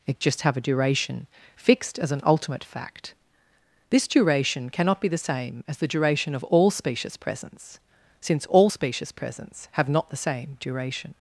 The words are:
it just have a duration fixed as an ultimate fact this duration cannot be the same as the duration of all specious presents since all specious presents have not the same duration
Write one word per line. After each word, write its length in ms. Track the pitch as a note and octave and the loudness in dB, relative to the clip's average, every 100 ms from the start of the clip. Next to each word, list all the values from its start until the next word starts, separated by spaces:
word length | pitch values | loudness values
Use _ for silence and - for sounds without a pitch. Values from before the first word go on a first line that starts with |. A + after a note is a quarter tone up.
| - | -6
it 120 | C3 | 0
just 220 | D3+ - | 0 2
have 160 | D3+ C3 | 2 2
a 40 | |
duration 640 | B2+ C3 C3+ C#3 - B2 C3 _ - | -2 0 2 0 -2 -8 -12 _ -20
fixed 440 | _ - B3+ - - | _ 4 4 2 -6
as 120 | D3 | -4
an 100 | C#3+ | 0
ultimate 380 | D#3 D#3 - B2+ | 2 2 0 -10
fact 500 | - B2 A#2+ - - _ _ _ _ _ _ _ _ | -10 -12 -14 -16 -20 _ _ _ _ _ _ _ _
this 180 | C4 - | 0 4
duration 640 | C#4+ F3+ C#3+ C3 C#3 B2 | 2 4 2 0 -4 -6
cannot 320 | - F3 G3 | 0 0 2
be 60 | G3 | 0
the 100 | E3 | -2
same 460 | - C3 B2 A#2 - | -4 -4 -6 -10 -10
as 100 | C#3+ | -4
the 100 | D#3 | -2
duration 460 | D#3+ D3+ D3 - | 2 2 2 -2
of 100 | C3+ | -6
all 260 | - E3+ G3 | 2 6 6
specious 460 | - C#3+ A#2+ - - | 2 -4 -6 -8 -8
presents 640 | - - - - - - _ _ _ _ | -8 -8 -10 -18 -20 -20 _ _ _ _
since 260 | - D3+ | -2 -2
all 240 | - F#3 G#3 | 4 6 6
specious 440 | - C3+ - - | 2 -4 -4 -10
presents 580 | - B2 - - - - | -10 -10 -10 -16 -18 -6
have 160 | - C#3 | -2 2
not 220 | D3+ - | 0 -2
the 60 | C#3+ | -6
same 400 | D#3 B2+ C3+ C3+ | -6 -6 -10 -12
duration 540 | C3 C3 C3 - D#3+ - _ | -8 -6 -8 -8 -12 -20 _